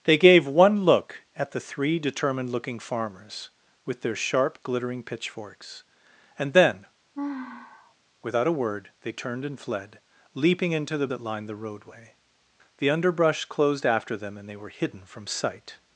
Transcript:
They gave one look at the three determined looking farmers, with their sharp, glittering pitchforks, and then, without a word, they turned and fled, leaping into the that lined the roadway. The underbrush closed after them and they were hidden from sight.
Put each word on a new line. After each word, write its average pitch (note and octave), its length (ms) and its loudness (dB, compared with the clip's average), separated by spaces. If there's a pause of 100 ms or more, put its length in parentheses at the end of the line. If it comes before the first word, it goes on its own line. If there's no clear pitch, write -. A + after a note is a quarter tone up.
They D#3 120 6
gave F3 300 10
one F#3+ 360 6
look C3+ 400 2 (120)
at C#3+ 160 -6
the C3 80 -6
three D3+ 400 -4
determined C3+ 500 -4
looking A#2+ 300 -6
farmers, G#2+ 720 -8 (340)
with B2+ 160 -6
their A2+ 140 -4
sharp, - 480 -2
glittering B2 400 -6
pitchforks, - 800 -14 (560)
and C#3 140 -4
then, B2 340 4 (1300)
without A#2+ 240 0
a E3+ 60 2
word, G#2+ 380 -4 (120)
they A#2 80 -6
turned B2 340 -8
and C#3+ 140 -8
fled, G#2 400 -8 (380)
leaping F3 340 2
into D3+ 260 -4
the C#3+ 140 -2
that B2 140 -6
lined G#2+ 260 -8
the G#2+ 80 -10
roadway. G#2+ 560 -14 (640)
The C#3 120 2
underbrush D#3+ 560 2
closed C#3+ 400 0
after A2+ 300 0
them G2+ 220 -12
and G2+ 100 -16
they G#2 80 -12
were G2+ 140 -14
hidden A2 340 -6
from G2+ 240 -18
sight. - 500 -8 (180)